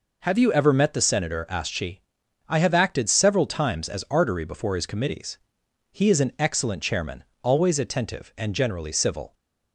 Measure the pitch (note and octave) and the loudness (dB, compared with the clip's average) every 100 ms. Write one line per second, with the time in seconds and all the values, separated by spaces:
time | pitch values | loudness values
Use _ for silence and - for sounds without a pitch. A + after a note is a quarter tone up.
0 | _ _ F3 G3 B3 D3 C#3+ C3+ D3+ C3+ | _ _ -2 2 4 6 6 6 4 2
1 | - A2 E2 E2 E2 F2 D#2 - F2+ F#2+ | 0 0 -2 -6 -4 -6 -6 -6 -8 -8
2 | _ _ _ _ - D3 F3 E3+ F#3 C#3+ | _ _ _ _ -4 0 2 2 2 0
3 | A2 - G3 G3 D3 - C#3+ E2+ E2 G2 | 0 4 4 2 -2 -2 -2 -2 -6 -10
4 | - D3+ D3 F2+ D#2+ D2 G#2+ F#2 - G#2 | -2 0 0 -2 -4 -6 -4 -4 -4 -4
5 | C#3+ - - - _ _ _ _ _ - | -4 -6 -12 -16 _ _ _ _ _ 0
6 | G3+ D#3 B2+ - D#3 - B2 F2+ - F#2+ | 2 4 0 -2 -4 -2 -4 -4 -2 -2
7 | D2+ C2 _ _ B2 C#3+ F3+ C#3+ A#2+ C#3 | -4 -10 _ _ 0 2 2 0 -2 -4
8 | A2+ - - - A2 F#2+ B2 F2 D#2 - | -6 -8 -14 -8 -6 -2 -2 -4 -6 -2
9 | A2+ D#2 - _ _ _ _ | -2 -2 -12 _ _ _ _